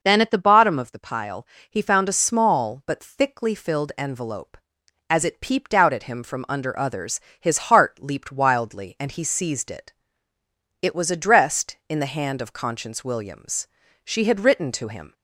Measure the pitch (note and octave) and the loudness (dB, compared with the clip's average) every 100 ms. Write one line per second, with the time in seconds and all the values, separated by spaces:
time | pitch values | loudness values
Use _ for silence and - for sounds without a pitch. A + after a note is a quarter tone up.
0 | F#3+ G#3 A3+ G#3 G3+ G#3+ A3 D3 B2 - | 4 4 4 2 6 8 6 2 -6 -12
1 | - A#2 G#2 G2 - _ _ A3 G3+ G3 | -8 -8 -6 -10 -12 _ _ -4 2 2
2 | F#3+ F#3 - A3+ A3+ D3+ A2 B2+ - D3+ | 2 -2 0 2 2 2 -2 -8 -8 -8
3 | - - D3 _ A3+ G#3 - D3+ D3 - | -10 -2 -2 _ -4 -4 -4 -4 -4 -6
4 | C#3 B2 A#2 G#2 - - _ _ _ _ | -8 -6 -8 -10 -12 -20 _ _ _ _
5 | _ E3 E3 - - C4 _ G3+ E3+ A#2+ | _ 0 0 -4 -4 -4 _ 4 4 2
6 | - A#2+ A#2 C3 B2+ C#3 C3 - C3+ G#2 | -8 -12 -8 -10 -6 -6 -6 -4 -4 -6
7 | F2+ - _ _ F3 D3+ - A3+ D3 _ | -8 -10 _ _ -2 -2 6 6 6 _
8 | C#3 C#3 - C3+ C3+ B2 A2+ G2 G2 - | -10 -8 -8 0 2 2 -2 -10 -14 -10
9 | C#3 - D#3+ - F3 C3+ - D#2+ - _ | -10 -6 -6 -4 -4 -6 -8 -14 -16 _
10 | _ _ _ _ _ _ _ _ F#3 E3+ | _ _ _ _ _ _ _ _ -4 -2
11 | E3+ F3 F3 A3+ C#3+ - - - _ D#3 | -4 -4 6 6 6 -2 -6 -12 _ -4
12 | C#3 D3+ C#3 C3+ A#2 - B2 A#2 A2+ A2+ | -4 -4 -4 -4 -8 -6 -6 -6 -10 -10
13 | B2+ A#2+ G2+ D2+ - - - _ _ _ | -6 -6 -6 -14 -8 -8 -10 _ _ _
14 | - - G#3+ G#3 A#3 - D3 - A2 G#2 | -6 -2 0 4 4 2 -2 -6 -8 -10
15 | D2+ _ | -16 _